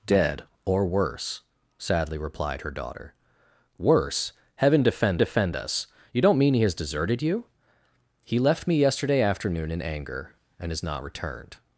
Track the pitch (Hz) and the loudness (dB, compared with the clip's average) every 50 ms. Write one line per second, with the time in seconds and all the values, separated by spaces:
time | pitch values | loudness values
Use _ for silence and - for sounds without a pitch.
0 | _ - 98 95 82 73 73 - - _ _ _ _ 95 92 95 101 87 87 101 | _ 4 4 4 4 2 -2 -6 -12 _ _ _ _ 0 0 0 0 0 0 0
1 | 92 67 - - - - - - _ _ _ _ _ _ _ _ - - 92 82 | 0 0 -4 -8 -10 -10 -10 -12 _ _ _ _ _ _ _ _ -4 -2 0 0
2 | 78 76 78 76 76 78 - - 82 73 69 69 - 76 65 67 62 60 - - | 0 -2 -4 -6 -8 -8 -6 -4 -4 -4 -4 -6 -8 -10 -8 -8 -8 -8 -10 -12
3 | - - _ _ _ _ _ _ _ _ _ _ _ _ _ - 85 117 160 120 | -16 -18 _ _ _ _ _ _ _ _ _ _ _ _ _ -2 2 4 4 4
4 | 69 69 - - - - _ _ _ _ _ - 135 139 151 151 127 117 - - | 2 -2 -6 -6 -8 -8 _ _ _ _ _ 2 4 4 4 6 4 4 2 2
5 | - 104 87 82 110 - - 117 101 90 80 67 53 - - - - _ _ _ | 0 0 2 2 0 2 2 0 0 0 -2 -6 -6 -6 -8 -8 -8 _ _ _
6 | - _ - 120 151 202 190 131 139 143 135 120 113 101 85 - 82 73 76 73 | -20 _ -2 4 4 4 6 6 4 4 4 4 2 2 0 -2 -6 -4 -2 -2
7 | 80 95 120 127 151 160 185 233 240 _ _ _ _ _ _ _ _ _ _ _ | -2 -2 -2 -2 -2 -2 -2 -4 -6 _ _ _ _ _ _ _ _ _ _ _
8 | _ _ _ _ _ - 113 120 127 139 165 - - 180 170 151 143 135 - - | _ _ _ _ _ -2 0 2 2 2 2 0 0 0 2 4 4 2 2 0
9 | - 135 143 135 113 101 95 - - 104 85 82 80 80 80 90 67 80 78 73 | 0 0 2 4 4 2 0 0 -2 -2 -2 -2 -2 -2 -4 -4 -4 -4 -6 -6
10 | 71 67 64 65 - - _ _ _ _ _ _ - 82 82 78 - 78 73 67 | -8 -8 -8 -10 -10 -12 _ _ _ _ _ _ -6 -6 -4 -4 -4 -6 -6 -6
11 | 67 73 _ - - 78 62 58 57 - - _ _ _ _ | -8 -10 _ -8 -8 -8 -8 -10 -14 -18 -20 _ _ _ _